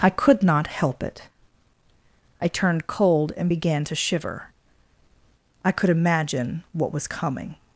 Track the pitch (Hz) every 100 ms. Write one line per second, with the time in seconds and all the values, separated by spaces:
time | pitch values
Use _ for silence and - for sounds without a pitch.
0 | 196 - - 262 185 151 156 - 147 -
1 | - - - _ _ _ _ _ _ _
2 | _ _ _ _ 170 - 190 165 - -
3 | 196 156 151 - 175 170 170 151 147 156
4 | - 170 95 - - _ _ _ _ _
5 | _ _ _ _ _ _ 190 - 185 165
6 | 170 165 151 131 123 165 - 165 143 147
7 | - - 139 127 - 151 _